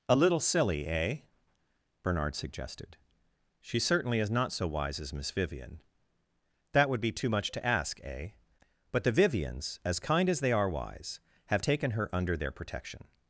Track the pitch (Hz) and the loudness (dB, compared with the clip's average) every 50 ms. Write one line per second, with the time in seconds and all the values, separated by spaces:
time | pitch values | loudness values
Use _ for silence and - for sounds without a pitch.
0 | _ - 127 135 160 185 175 156 - - - 175 143 101 82 73 71 80 82 80 | _ 4 6 6 8 6 6 4 2 2 2 4 4 4 2 0 0 -2 0 0
1 | 82 95 143 151 - _ _ _ _ _ _ _ _ _ _ _ _ _ _ _ | 0 0 -2 -4 -10 _ _ _ _ _ _ _ _ _ _ _ _ _ _ _
2 | - 92 87 82 73 76 71 - - 73 - - 64 - - - - - - _ | -2 0 0 2 0 -2 -2 -4 -8 -8 -8 -8 -10 -10 -10 -14 -16 -18 -18 _
3 | _ _ _ _ _ _ _ _ _ _ _ _ _ - - 117 - - 170 175 | _ _ _ _ _ _ _ _ _ _ _ _ _ -4 -2 -2 2 2 2 2
4 | - 123 120 110 107 101 113 120 127 - - - 95 82 76 76 73 71 71 - | 2 0 0 2 2 2 2 0 0 -2 -2 -4 -4 -2 0 -2 -2 -2 -4 -6
5 | 76 67 71 71 71 - - 98 92 80 78 65 62 - 80 80 _ _ _ _ | -8 -8 -8 -6 -8 -4 -2 -2 -2 -2 -4 -12 -12 -14 -16 -18 _ _ _ _
6 | _ _ _ _ _ _ _ _ _ _ _ _ _ _ - 143 143 135 131 113 | _ _ _ _ _ _ _ _ _ _ _ _ _ _ 2 2 4 4 2 0
7 | 107 113 107 - - 123 110 104 101 - - 117 - 120 120 92 76 - - - | 0 -2 -2 0 0 0 0 0 -2 -2 -8 -4 -2 0 0 0 -2 -4 -8 -10
8 | - 71 67 65 76 104 - - _ _ _ _ _ _ _ _ _ _ - 127 | -10 -10 -8 -8 -8 -10 -12 -16 _ _ _ _ _ _ _ _ _ _ -4 0
9 | - 127 107 143 196 196 139 95 73 64 62 69 - - - - _ 90 87 - | 0 2 4 4 4 4 4 0 -2 -2 -6 -8 -8 -10 -10 -4 _ -2 -2 -2
10 | - - 156 170 185 180 180 135 135 127 120 107 101 95 82 69 58 50 50 - | 0 0 2 2 2 2 0 2 2 2 2 2 2 2 0 -4 -6 -6 -10 -12
11 | - - - - _ _ _ _ _ - 104 101 - 151 147 143 - 131 104 113 | -12 -12 -14 -14 _ _ _ _ _ 0 0 2 2 2 0 2 0 -2 0 -2
12 | 107 - - 90 90 85 85 76 76 67 - - - - - 65 - - - - | -2 0 0 0 2 2 0 0 -2 -6 -4 -8 -10 -8 -8 -10 -8 -10 -14 -14
13 | - - _ _ _ | -16 -20 _ _ _